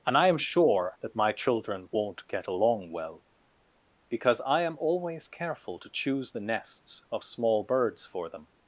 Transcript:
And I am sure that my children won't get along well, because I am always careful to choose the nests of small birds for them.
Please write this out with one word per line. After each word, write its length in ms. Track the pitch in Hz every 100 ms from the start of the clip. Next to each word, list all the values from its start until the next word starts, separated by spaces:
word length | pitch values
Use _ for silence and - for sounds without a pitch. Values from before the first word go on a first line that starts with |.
And 120 | - 131
I 100 | 185
am 100 | 160
sure 600 | - 175 156 98 90 -
that 140 | 113
my 160 | 110 107
children 580 | 104 - 113 107 95 92
won't 360 | 110 104 - -
get 200 | 98 90
along 440 | 92 113 113 87
well, 320 | 82 80 82 _ _ _ _ _ _ _ _ _
because 320 | 117 127 117
I 200 | 135 156
am 160 | 170 156
always 480 | 160 180 175 160 -
careful 520 | - 170 - - 87
to 100 | 107
choose 440 | - 139 135 123
the 100 | 117
nests 640 | 101 110 - - - - _
of 140 | 107
small 420 | - - 117 107
birds 440 | 98 131 113 - -
for 240 | 92 82
them. 180 | 80 78 _